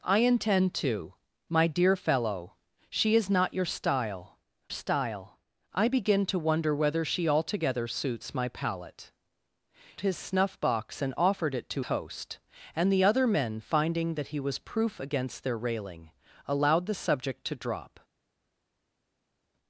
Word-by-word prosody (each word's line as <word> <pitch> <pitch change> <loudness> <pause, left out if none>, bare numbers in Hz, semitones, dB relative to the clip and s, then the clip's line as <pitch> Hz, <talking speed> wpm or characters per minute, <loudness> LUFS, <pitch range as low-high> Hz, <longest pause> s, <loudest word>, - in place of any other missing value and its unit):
"I 195 +3 +4
intend 215 -6 +4
to, 105 - -2 0.3
my 165 0 +4
dear 180 +4 +4
fellow. 110 - -1 0.4
She 215 0 +2
is 225 -4 +4
not 185 -2 +3
your 185 0 0
style 110 - -2 0.3
style. - - -3 0.3
I 205 +6 +3
begin 210 -6 +3
to 185 0 0
wonder 155 -1 +1
whether 155 +2 +1
she 170 +2 0
altogether 145 - +1
suits 120 0 -4
my 125 -1 -1
palate." 95 -7 -7 0.9
His 190 -2 0
snuff 190 0 0
box 110 +5 -1
and 135 -1 -1
offered 175 -4 +2
it 125 - -4
to - - -2
host, - - -5 0.4
and 185 +4 +3
the 190 -1 +4
other 245 +7 +5
men 120 - +1
finding 165 +6 0
that 145 -2 -4
he 145 -1 -4
was 140 -1 -2
proof 225 -6 -2
against 135 -4 -4
their 125 -3 -1
railing, 100 -9 -5 0.4
allowed 145 +5 +3
the 215 - -2
subject 135 -7 -2
to - - -2
drop. - - -7
155 Hz, 145 wpm, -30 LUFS, 125-190 Hz, 0.9 s, other